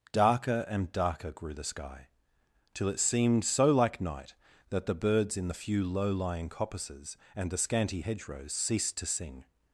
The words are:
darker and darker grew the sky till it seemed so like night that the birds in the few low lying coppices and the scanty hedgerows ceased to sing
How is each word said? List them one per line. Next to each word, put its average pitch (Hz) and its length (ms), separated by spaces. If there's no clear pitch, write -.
darker 117 560
and 98 240
darker 87 400
grew 78 220
the 73 100
sky 67 440
till 98 140
it 98 120
seemed 120 460
so 143 260
like 123 300
night 71 320
that 95 160
the 95 100
birds 107 420
in 90 120
the 87 60
few 101 300
low 98 300
lying 87 360
coppices 73 680
and 90 160
the 90 60
scanty 98 440
hedgerows 76 540
ceased - 460
to 90 80
sing 67 380